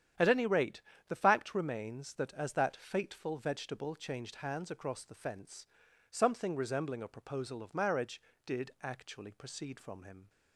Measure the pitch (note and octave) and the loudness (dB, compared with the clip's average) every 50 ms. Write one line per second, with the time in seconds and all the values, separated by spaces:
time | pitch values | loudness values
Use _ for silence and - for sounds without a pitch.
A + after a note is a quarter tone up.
0 | _ _ _ - F3 G3 B3 B3+ A#3+ G#3+ F#3+ E3+ C3 - - - _ - - - | _ _ _ 6 6 8 8 6 6 4 6 6 4 2 -2 -14 _ -20 -20 -20
1 | _ _ E3 - - G3 G#3+ - - - - G3+ E3+ D3 B2 A2 G#2+ A2 A#2 C3+ | _ _ -4 6 8 8 8 8 4 -2 -2 0 0 0 -2 -2 -4 -4 -6 -8
2 | C#3 - - - C#3 - - - D3+ C3+ - D#3+ C3+ C3+ - - - - - F#3+ | -10 -10 -2 -2 -2 -2 0 -4 -4 0 4 4 4 4 2 -6 -10 -2 -2 -2
3 | G3 - - - - D#3+ D#3+ C#3 - D3+ C#3+ - - - D3+ - C#3 D3 D#3+ - | -2 -2 -10 -6 -4 -4 -4 0 0 -2 -2 -2 -4 -8 -6 -4 -4 -6 -6 -6
4 | - - C3+ B2 A#2 A2 - - - C#3 C#3 D#3 F3+ - D#3+ - - C#3+ B2 - | -6 -6 -6 -4 -6 -8 -10 -6 -6 -4 -4 -4 -4 -6 -8 -4 -4 -4 -4 -4
5 | - - A#2+ - - C#3 G#2+ G2 F#2+ - - - - _ _ _ - _ _ _ | -8 -16 -18 -6 -6 -6 -6 -6 -12 -14 -16 -16 -16 _ _ _ -20 _ _ _
6 | _ _ - - A3 A#3+ A#3 - - F#3+ E3 C3+ C3 A#2 C3 C#3 D#3+ C#3+ C3 A#2 | _ _ 2 4 4 4 4 0 -2 -2 0 0 0 0 0 -2 0 -2 -4 -4
7 | A2+ - - B2+ _ - C#3+ C3+ C3 A#2 C3+ A#2 A2 G2 - F3 G3+ G3+ F3 C3+ | -6 -8 -10 -16 _ -6 -4 -4 -4 -4 -6 -8 -8 -6 -2 0 2 2 2 2
8 | B2 A2+ - - _ - _ _ _ - C3+ B2 C3 B2 - _ - C3+ B2+ - | 0 -2 -6 -16 _ -20 _ _ _ -4 -2 -2 -2 -6 -8 _ -8 -8 -8 -8
9 | - - - - G#2 G#2 G#2+ _ - B2+ - - D#3 C#3 B2 - - - G2 F#2+ | -12 -14 -12 -12 -12 -12 -12 _ -14 -12 -10 -8 -8 -8 -10 -10 -10 -12 -12 -12
10 | F#2 G2 F#2+ F#2+ F#2+ G#2 _ _ _ _ _ | -12 -14 -16 -16 -18 -20 _ _ _ _ _